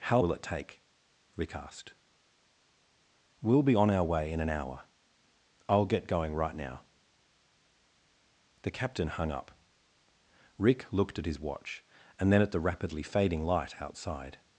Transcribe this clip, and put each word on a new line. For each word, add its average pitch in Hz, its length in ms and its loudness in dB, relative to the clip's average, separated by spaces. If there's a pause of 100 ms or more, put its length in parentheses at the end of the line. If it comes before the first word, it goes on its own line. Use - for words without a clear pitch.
"How 120 140 4
will 87 140 2
it - 100 -4
take?" - 400 -10 (540)
Rick - 180 -6
asked. - 400 -16 (1500)
"We'll 127 220 4
be 135 140 4
on 104 120 6
our 95 140 4
way 80 300 0
in 80 80 -2
an 78 100 0
hour. 67 320 -6 (880)
I'll 101 180 4
get 92 220 -2
going 80 260 0
right 80 220 -2
now." 67 240 -10 (1800)
The 101 100 -4
captain - 340 -4
hung 78 240 -4
up. 69 220 -8 (1040)
Rick 127 340 2
looked - 280 0
at 82 100 -4
his 73 80 -6
watch - 460 -10 (340)
and 95 140 6
then 101 100 8
at 101 80 2
the 87 100 0
rapidly 80 440 -4
fading 87 400 0
light 82 360 -2
outside. 71 600 -10 (200)